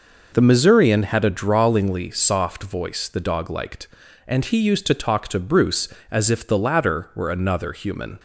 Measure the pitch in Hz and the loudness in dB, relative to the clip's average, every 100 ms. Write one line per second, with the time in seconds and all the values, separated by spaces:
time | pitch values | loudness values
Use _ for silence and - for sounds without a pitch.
0 | _ - _ - 123 123 160 233 139 104 | _ -20 _ 4 6 6 6 6 6 4
1 | 101 110 107 95 98 107 117 110 98 92 | 2 0 0 -2 0 2 4 2 0 -4
2 | 90 - - 98 87 - 95 92 85 - | -6 -2 0 0 -2 -6 -10 -8 -8 -8
3 | - 95 90 82 85 80 - - - - | -6 -6 -4 -6 -6 -8 -8 -14 -20 -20
4 | - - - 131 - 226 214 202 - 143 | -20 -20 -4 -4 0 0 2 0 0 -2
5 | - 107 - 98 92 170 87 - - - | 0 -2 -2 -6 0 0 2 -2 -6 -10
6 | - 113 107 113 - 104 113 165 98 80 | -6 -2 0 -2 -2 -2 0 0 0 -4
7 | - - 82 90 95 90 87 - 101 - | -8 -8 -6 -2 -2 -2 -6 -8 -8 -8
8 | 57 98 | -10 -12